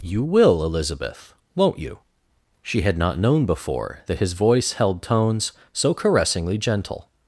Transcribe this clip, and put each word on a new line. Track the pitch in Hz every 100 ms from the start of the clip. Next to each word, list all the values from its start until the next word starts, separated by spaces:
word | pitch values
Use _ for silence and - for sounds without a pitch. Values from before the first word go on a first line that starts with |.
You | 85 104
will, | 147 208 202 85
Elizabeth, | 80 80 73 71 60 - - _ _
won't | 170 190 -
you?" | 127 104 _ _ _ _ _ _
She | - 85
had | 80 82
not | 87 76
known | 110 156
before | 110 80 - 64 53 - -
that | -
his | 95
voice | 87 107 123 -
held | - 104 90
tones | - 113 110 110 - _ _
so | - 139
caressingly | 170 107 180 82 92 85 107
gentle. | 117 104 - - - _